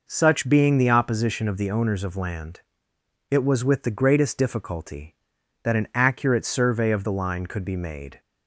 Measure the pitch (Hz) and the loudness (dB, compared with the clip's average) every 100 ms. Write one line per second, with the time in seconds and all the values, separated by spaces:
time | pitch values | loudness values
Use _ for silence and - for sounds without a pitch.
0 | _ - 160 151 123 147 143 139 123 120 | _ 2 2 4 4 4 6 4 6 4
1 | 120 110 117 - 110 98 101 107 117 98 | 2 0 0 0 -4 -2 -2 0 0 -2
2 | 95 95 90 85 78 87 _ _ _ _ | -4 -4 -6 -6 -10 -14 _ _ _ _
3 | _ _ _ 143 135 131 127 135 123 104 | _ _ _ 0 2 0 0 0 -2 0
4 | 131 147 143 - 131 110 - 85 - 71 | 2 4 2 0 -2 -2 -6 -10 -8 -14
5 | 78 _ _ _ _ _ 117 113 107 123 | -14 _ _ _ _ _ -2 -2 -2 0
6 | 131 127 135 120 - - 123 113 110 104 | 0 0 0 0 -2 0 0 2 0 0
7 | 101 98 92 90 90 104 92 92 85 73 | -2 -4 -4 -4 -6 -6 -6 -6 -6 -10
8 | 69 - _ _ | -14 -16 _ _